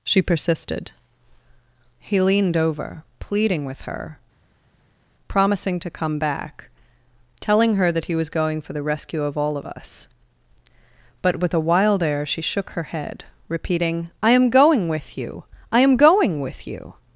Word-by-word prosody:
She 190 - +4
persisted. 170 -2 0 1.1
He 200 -2 0
leaned 190 -2 +3
over, 160 0 -2 0.2
pleading 205 -7 -1
with 135 0 -10
her, - - -10 1.1
promising 195 -2 +1
to 175 - -7
come 155 -2 -4
back, 150 -2 -4 0.8
telling 215 +1 +3
her 180 -3 +2
that 165 -1 -3
he 170 - -2
was 160 -1 -1
going 155 -1 -2
for - - -12
the 150 -1 -5
rescue 150 +1 -4
of 145 0 -4
all 150 0 -1
of 140 - -8
us. - - -8 1.1
But, 180 -1 +1
with 180 -1 -1
a 165 - +2
wild 185 +4 +3
air, 145 -2 -1
she 155 +2 -3
shook 195 +4 -3
her 170 - -5
head, 155 -1 -8 0.2
repeating 170 0 -2
"I 225 - +5
am 250 0 +6
going 265 - +6
with 155 -2 -5
you! - - -8 0.3
I 235 - +6
am 265 -1 +6
going 295 - +6
with 130 - -8
you!" - - -11
170 Hz, 155 wpm, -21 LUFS, 155-200 Hz, 1.1 s, am